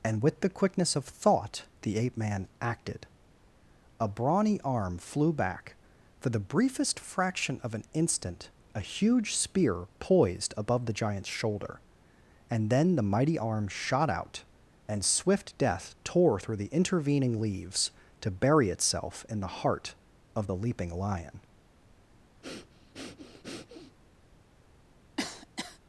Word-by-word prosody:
And 110 -1 -1
with 155 +1 +3
the 195 - +3
quickness 185 -3 +2
of 145 -3 -2
thought - - +1 0.2
the 110 -1 -2
ape 120 +1 -1
man 105 -4 -3
acted. 120 -2 -5 0.9
A 115 - +1
brawny 175 - +2
arm 115 -10 -2
flew 145 - +1
back, 95 - -4 0.4
for - - -1
the 115 -2 0
briefest 255 - +1
fraction 185 -7 -1
of 120 -3 -6
an 110 - -7
instant 155 - 0 0.2
a - - -5
huge 210 - +2
spear 90 - +2
poised 165 - +3
above 120 +3 0
the 115 - -2
giant's 105 -1 -3
shoulder, 105 -3 -4 0.7
and 110 -2 0
then 155 +8 +5
the - - +2
mighty 130 +11 +2
arm 110 -4 -2
shot 95 - +1
out, - - -5 0.4
and 105 -3 -3
swift 195 - +3
death - - -1
tore 175 -2 +4
through 110 - -6
the 100 0 -7
intervening 145 - +2
leaves 95 -4 0 0.3
to - - -2
bury 130 +5 +5
itself 90 - 0
in 110 - -4
the 95 -2 -7
heart - - -1 0.4
of 110 -3 -2
the 95 -2 -3
leaping 100 -4 -4
lion. 95 0 -5
115 Hz, 125 wpm, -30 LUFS, 100-160 Hz, 0.9 s, then